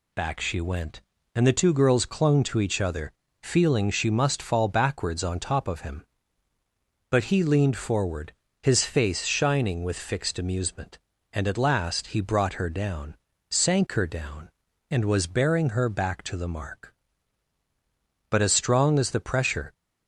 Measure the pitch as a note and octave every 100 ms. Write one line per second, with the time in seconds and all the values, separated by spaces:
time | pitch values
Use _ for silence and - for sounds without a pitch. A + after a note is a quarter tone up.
0 | _ - D#2+ D#2+ - F#2 E2+ F2+ D#2+ -
1 | _ _ _ A#2+ B2+ B2+ F#3 C#3+ C3+ B2
2 | - - D#3 D3 B2+ A2+ G2+ - F#2+ F2
3 | D2+ _ _ _ - E3+ E3+ A#2+ G2+ -
4 | A2+ G#2+ C#3 - - A#2 A2 A2 C3+ -
5 | E2+ E2 F2+ F2 - C#3 G2+ E2 E2 D2
6 | - _ _ _ _ _ _ _ _ _
7 | _ B2+ - G3 E3 D3 C#3 A#2+ - A2
8 | F#2 D#2 D#2+ _ _ _ C#3 B2 - D3
9 | G#2+ E2+ - - C#3+ C#3+ A2 E2+ F2+ F2
10 | - G2+ - - F2+ F#2 F#2 - D#2 -
11 | _ _ _ G#2+ G2 G#2 C3+ B2+ E2+ -
12 | - A2+ G2 G#2+ G2 - F2+ E2+ G2+ E2
13 | D2 - _ _ _ - - F#3 F#3+ -
14 | F2 D#2+ C#2+ D2+ D2+ _ _ _ _ C3+
15 | G#2 G2+ F2 F#2+ C#3+ E3 D3+ G#2+ B2 G2
16 | F#2 F#2+ - F2+ F2 E2 D#2 - - _
17 | _ _ _ _ _ _ _ _ _ _
18 | _ _ _ G#2+ G2+ - - B2 C#3+ D3
19 | B2 A2 - C3 B2+ - D2 _ _ _